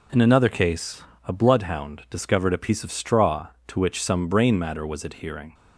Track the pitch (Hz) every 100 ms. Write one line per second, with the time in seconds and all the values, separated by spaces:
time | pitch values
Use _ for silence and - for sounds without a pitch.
0 | _ 123 117 131 117 - 90 87 - -
1 | - _ - 95 117 127 90 78 71 76
2 | - - - 98 92 90 - 107 - -
3 | - 117 95 76 - _ - - 92 -
4 | - 90 87 101 123 101 80 78 76 73
5 | 80 - 82 76 78 _ _